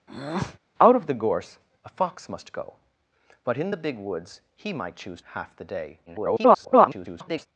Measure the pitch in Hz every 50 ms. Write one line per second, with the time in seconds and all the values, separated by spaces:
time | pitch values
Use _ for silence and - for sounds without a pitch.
0 | _ - 104 110 139 147 160 196 - - - _ _ _ _ _ 180 226 254 247
1 | 170 151 135 113 107 107 87 90 - - - _ _ _ _ _ _ 113 _ -
2 | 185 170 - - - - 98 - - - - - - - - _ _ _ _ _
3 | _ _ _ _ _ _ - _ _ 127 117 131 165 196 202 170 160 156 127 104
4 | 98 101 92 82 87 95 - - _ _ _ _ - 214 190 131 90 87 82 -
5 | - 101 87 - _ - - 98 90 - _ - 90 82 104 90 78 73 76 _
6 | _ 85 85 214 202 - - 233 220 254 202 - - - - 240 - - - 95
7 | 170 - 175 160 - - 165 147 - _ _